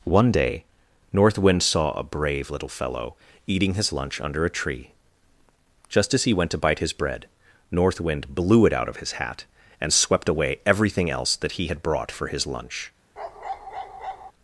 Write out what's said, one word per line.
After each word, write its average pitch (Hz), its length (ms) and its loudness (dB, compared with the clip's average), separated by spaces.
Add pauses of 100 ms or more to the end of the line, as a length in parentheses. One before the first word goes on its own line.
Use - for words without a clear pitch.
One 107 280 6
day, 71 320 0 (500)
North 104 240 4
Wind 92 240 6
saw 78 300 2
a - 120 -6
brave 73 460 -4
little 71 200 -8
fellow 62 460 -6 (300)
eating 95 300 0
his 104 180 -2
lunch 69 260 -6
under 73 260 -2
a 87 40 0
tree. 64 400 -6 (1000)
Just - 240 2
as 131 100 2
he 123 100 2
went 87 180 2
to 90 60 -4
bite 78 220 2
his 80 140 -2
bread, 65 340 -6 (420)
North 90 320 2
Wind 73 320 -4
blew 98 320 6
it 78 80 6
out 60 160 -2
of - 80 -12
his - 160 -8
hat 62 320 -8 (340)
and 76 140 -2
swept - 340 2
away 76 380 0
everything 98 440 2
else 64 260 -2
that - 180 -6
he 87 140 -4
had 78 160 -6
brought 67 300 -2
for 71 160 -6
his 69 180 -4
lunch. 62 460 -10 (1500)